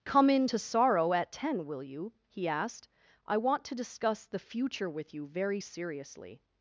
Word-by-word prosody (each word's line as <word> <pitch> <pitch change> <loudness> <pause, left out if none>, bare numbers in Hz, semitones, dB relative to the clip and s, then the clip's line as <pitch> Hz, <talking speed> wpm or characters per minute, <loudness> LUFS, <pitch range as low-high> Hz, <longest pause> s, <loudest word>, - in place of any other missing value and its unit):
"Come 275 0 +7
in 265 -1 +6
to 230 -1 +1
sorrow 210 -7 +4
at 175 -1 +1
ten, 265 - -3
will 145 -3 -7
you?" 155 +11 -9
he 185 -5 -4
asked. 160 +9 -3 0.4
"I 210 - +1
want 265 +6 +2
to 275 - -6
discuss 225 -3 -2
the 195 - -6
future 235 -4 -3
with 155 0 -9
you 150 -1 -8
very 195 +6 -2
seriously. 165 -7 -9
200 Hz, 180 wpm, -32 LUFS, 160-240 Hz, 0.4 s, Come